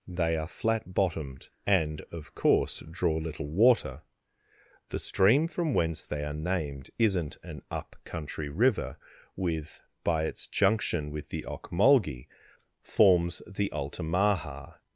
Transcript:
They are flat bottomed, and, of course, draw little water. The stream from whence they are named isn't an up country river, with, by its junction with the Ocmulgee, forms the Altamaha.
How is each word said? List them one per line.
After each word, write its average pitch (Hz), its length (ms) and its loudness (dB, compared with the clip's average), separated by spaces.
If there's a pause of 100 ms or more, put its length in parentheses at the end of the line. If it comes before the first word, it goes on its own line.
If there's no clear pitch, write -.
They 85 280 0
are 78 120 -2
flat 110 460 -2
bottomed, 78 560 -2 (160)
and, 78 360 2 (100)
of 80 240 -8
course, 82 540 2
draw 82 280 0
little 78 300 -4
water. 85 540 2 (880)
The 85 100 -4
stream 123 480 2
from 165 260 -2
whence 82 320 0
they 73 180 -4
are 73 100 -2
named 76 560 -4 (100)
isn't 95 440 0
an 80 180 -8 (100)
up 76 320 -6
country 76 460 -6
river, 82 480 0 (380)
with, 82 460 -4 (220)
by 80 220 2
its - 220 -6
junction 92 640 0
with 76 180 -6
the 82 180 -4
Ocmulgee, 85 800 2 (560)
forms 87 640 4
the 101 240 -4
Altamaha. 80 1000 -2 (220)